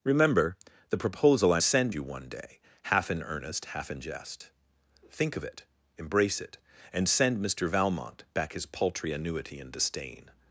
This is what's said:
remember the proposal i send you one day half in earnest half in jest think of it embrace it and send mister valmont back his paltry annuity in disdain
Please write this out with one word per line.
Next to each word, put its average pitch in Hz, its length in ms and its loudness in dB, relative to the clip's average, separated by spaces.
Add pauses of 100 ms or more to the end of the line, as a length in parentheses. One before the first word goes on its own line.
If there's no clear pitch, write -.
remember 135 540 4 (320)
the - 80 0
proposal 101 560 6
i 85 100 4
send 127 320 2
you 78 100 -4
one 67 280 -10
day - 320 -14 (220)
half 98 280 0
in 82 120 -2
earnest 76 440 -8
half - 240 -8
in 69 80 -6
jest 67 520 -12 (600)
think 156 240 -4
of 80 80 -6
it - 220 -14 (320)
embrace 98 440 2
it - 180 -14 (340)
and 92 160 0
send 123 320 2
mister 95 260 -2
valmont 90 560 0 (100)
back 78 200 -4
his - 140 -8
paltry 87 440 -2
annuity 76 480 -6
in 65 120 -14
disdain 62 600 -6 (200)